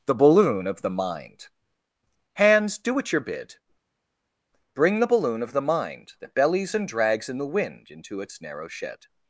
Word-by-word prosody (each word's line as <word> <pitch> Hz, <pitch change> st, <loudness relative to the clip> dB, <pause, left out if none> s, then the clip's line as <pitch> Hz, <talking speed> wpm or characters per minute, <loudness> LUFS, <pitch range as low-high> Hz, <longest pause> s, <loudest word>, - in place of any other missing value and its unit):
THE 135 Hz, -, +1 dB
BALLOON 145 Hz, -, +5 dB
OF 95 Hz, -, -6 dB
THE -, -, -3 dB
MIND 95 Hz, -2 st, -8 dB, 0.8 s
Hands, 210 Hz, 0 st, +5 dB
do 235 Hz, +4 st, -3 dB
what 280 Hz, -, -3 dB
you're -, -, +1 dB
bid; 455 Hz, 0 st, -11 dB, 1.2 s
Bring 210 Hz, +4 st, +2 dB
the 240 Hz, -, +3 dB
balloon 220 Hz, -, 0 dB
of 120 Hz, -, -8 dB
the 140 Hz, -, 0 dB
mind 160 Hz, +3 st, -4 dB
That -, -, -18 dB
bellies 180 Hz, +8 st, +1 dB
and 215 Hz, -2 st, -2 dB
drags 110 Hz, -3 st, -1 dB
in 130 Hz, -, -7 dB
the 140 Hz, -, -5 dB
wind 205 Hz, +9 st, -5 dB
Into -, -, -13 dB
its 420 Hz, -, -13 dB
narrow -, -, -12 dB
shed. 460 Hz, -2 st, -12 dB
185 Hz, 175 wpm, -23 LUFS, -, 1.2 s, BALLOON